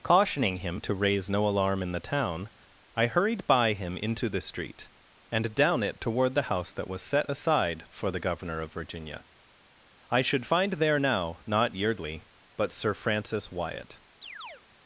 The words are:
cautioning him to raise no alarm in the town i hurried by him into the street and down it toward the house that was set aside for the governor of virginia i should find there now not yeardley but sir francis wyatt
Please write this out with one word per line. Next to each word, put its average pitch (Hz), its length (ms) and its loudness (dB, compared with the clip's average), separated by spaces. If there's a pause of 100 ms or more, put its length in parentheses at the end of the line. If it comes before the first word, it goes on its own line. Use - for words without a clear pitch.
cautioning 143 540 4
him 87 240 -4
to - 140 -2
raise 101 340 2
no 104 180 4
alarm 98 360 2
in 90 80 -2
the 87 80 -2
town 101 500 -2 (460)
i 113 100 4
hurried 196 400 0
by 120 280 6
him 92 240 -2
into 110 320 -2
the 95 120 -2
street - 480 -8 (420)
and 113 220 0
down 147 300 4
it - 180 -2
toward 127 320 2
the 139 160 0
house 90 240 0
that 90 140 -6
was 92 140 -6
set - 280 0
aside 127 640 0
for - 180 -2
the 90 100 -2
governor 85 420 -2
of 80 120 -8
virginia 80 520 -10 (840)
i 123 120 4
should 127 240 0
find 185 300 2
there 151 260 2
now 104 500 0
not 107 280 2
yeardley 87 500 -2 (320)
but 104 160 0
sir 107 200 0
francis 107 580 -2
wyatt 82 480 -6 (880)